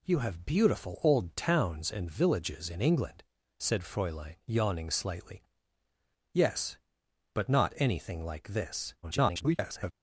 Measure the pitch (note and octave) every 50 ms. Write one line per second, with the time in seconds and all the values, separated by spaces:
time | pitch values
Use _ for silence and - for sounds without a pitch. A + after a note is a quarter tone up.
0 | _ - F3+ C#3+ A#2 G#2+ E2+ E2 F2 - D3+ F#3+ A3+ F3+ G#2+ - - F#2+ F2+ -
1 | - D#3 C#3+ B2 F#2 E2+ - - - - E3+ E3 A2+ F2 D#2 D2+ D#2 - - G#2
2 | F2 E2+ D#2 G2 E3+ F3+ C3 F2 D#2+ - - - - E2 E2+ E2+ G#2+ D3+ F3 C#3+
3 | F#2+ - - - - _ _ _ _ _ _ _ - - A#2 G2+ F2 - - G#2+
4 | F#2+ F2 D#2+ D#2+ D#2 D2+ D#2+ _ _ - A2 A2+ A2 G#2 F2+ E2 E2 D#2+ - -
5 | - G2 E2+ F#2 - - G2+ - _ _ _ _ _ _ _ _ _ _ _ _
6 | _ _ _ _ _ _ _ E3+ E3 G#2+ - - - - - _ _ _ _ _
7 | _ _ _ _ _ _ _ A2 G#2 - C3 C#3 G2+ - - - C#3+ B2+ F#2+ D#2+
8 | - - F2+ E2 E2 E2 D#2 D#2 - - G2+ G#2+ F2+ - - - - - - _
9 | - E2 - - C#3 G2+ E2+ - - D3+ E3+ - - - - - - F2+ _ _